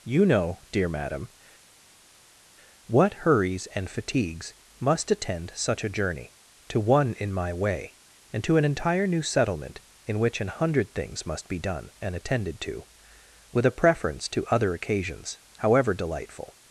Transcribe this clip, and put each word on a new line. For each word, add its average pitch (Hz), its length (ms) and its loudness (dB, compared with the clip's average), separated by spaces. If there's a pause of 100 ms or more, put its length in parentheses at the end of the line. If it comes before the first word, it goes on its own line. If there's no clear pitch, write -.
You 147 220 4
know, 95 360 2 (100)
dear 92 180 2
Madam, 73 400 -6 (1600)
what 151 380 4
hurries 95 500 4
and 95 160 -4
fatigues 87 640 -4 (240)
must 147 320 0
attend 90 460 -2
such - 280 -2
a 107 60 -2
journey, 90 460 -4 (320)
to - 120 0
one 123 360 4
in 101 180 -4
my 90 180 -2
way, 90 440 -2 (360)
and 110 120 -4
to 160 120 2
an 151 80 4
entire 170 440 0
new 165 160 0
settlement 95 580 -2 (240)
in 107 140 -2
which 117 200 0
an 98 80 -2
hundred 147 460 0
things - 320 -8
must 78 220 -8
be 92 100 -4
done, 80 320 -6 (100)
and 98 140 -6
attended 90 460 -4
to, - 260 -8 (680)
with 120 140 2
a 123 60 6
preference 85 560 0
to - 240 -2
other 107 240 2
occasions, 95 640 -4 (180)
however 113 340 4
delightful. 82 640 -6 (160)